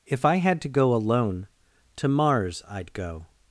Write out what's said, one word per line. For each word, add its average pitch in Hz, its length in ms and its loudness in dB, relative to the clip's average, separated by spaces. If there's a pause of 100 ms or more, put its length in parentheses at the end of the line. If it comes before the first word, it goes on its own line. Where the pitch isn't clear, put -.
if 139 200 -2
I 160 120 4
had 180 240 0
to 147 80 -8
go 131 240 4
alone 107 540 0 (500)
to 147 100 -2
Mars 139 600 0
I'd 98 260 -12
go. 82 340 -10 (220)